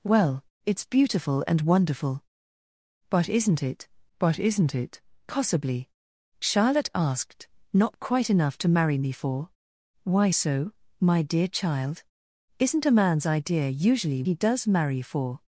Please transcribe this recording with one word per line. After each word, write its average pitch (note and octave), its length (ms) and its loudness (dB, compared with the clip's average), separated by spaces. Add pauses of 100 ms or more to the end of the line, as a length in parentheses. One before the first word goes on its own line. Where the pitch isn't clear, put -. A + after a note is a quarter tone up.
"Well, F#3 400 2 (220)
it's G#3 200 -2
beautiful F3+ 600 0
and E3 140 2
wonderful. D3+ 600 0 (840)
But F3 180 2
isn't G#3+ 360 2
it C3 240 -6 (300)
but E3 200 2
isn't F#3+ 380 0
it, - 260 -8 (260)
possibly," C3+ 640 -4 (500)
Charlotte B3+ 560 0
asked, C#3+ 520 -4 (240)
"not - 280 0
quite B3 300 -2
enough D#3+ 300 2
to F3+ 80 -2
marry E3 300 2
me C3+ 140 -4
for?" C3+ 380 -8 (540)
"Why G3 280 0
so, D#3 420 -2 (300)
my F3 220 2
dear E3+ 240 0
child? D3 560 -4 (560)
Isn't C#4 260 0
a D4 60 4
man's F#3 340 4
idea D#3 440 0
usually D3 540 0
he F3+ 100 0
does A3+ 320 -2
marry D3+ 360 0
for?" B2+ 400 -6 (140)